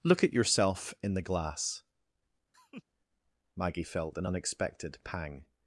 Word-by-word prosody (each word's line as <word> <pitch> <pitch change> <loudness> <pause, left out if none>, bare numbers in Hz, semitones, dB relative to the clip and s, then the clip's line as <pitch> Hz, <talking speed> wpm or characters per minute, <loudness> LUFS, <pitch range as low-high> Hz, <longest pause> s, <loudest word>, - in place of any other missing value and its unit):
Look 180 +1 +6
at - - +6
yourself 95 -5 +4
in 100 -1 0
the 95 - 0
glass." 85 -4 -2 1.7
Maggie - - -2
felt 80 -1 -5
an 90 - -2
unexpected 90 -1 -3
pang. 75 -6 -8
90 Hz, 115 wpm, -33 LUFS, 80-95 Hz, 1.7 s, Look